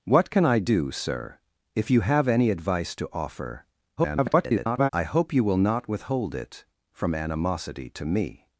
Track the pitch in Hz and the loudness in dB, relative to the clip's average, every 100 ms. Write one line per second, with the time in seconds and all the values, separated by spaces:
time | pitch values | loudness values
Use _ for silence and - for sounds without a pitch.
0 | - 139 185 202 160 117 98 101 69 - | 4 2 4 2 4 4 4 2 2 -4
1 | - 62 57 - _ _ _ - - 123 | -6 -6 -8 -16 _ _ _ -4 2 2
2 | 95 147 127 117 120 90 82 87 82 - | 4 2 2 2 2 0 -2 -2 -4 -8
3 | 87 85 73 - 64 58 _ _ _ - | -8 -6 -8 -8 -10 -10 _ _ _ -4
4 | 151 147 135 123 - 110 113 120 139 87 | -2 0 2 2 2 0 0 0 0 0
5 | 87 160 170 139 104 92 101 117 - 104 | 0 -2 0 0 2 2 2 0 -4 -8
6 | - 131 98 65 58 - _ _ _ - | -4 -4 -4 -6 -10 -16 _ _ _ -4
7 | 92 78 80 80 90 85 - 67 62 - | -2 0 -2 -2 0 -2 -6 -10 -12 -8
8 | 76 101 76 53 _ | -2 0 -2 -8 _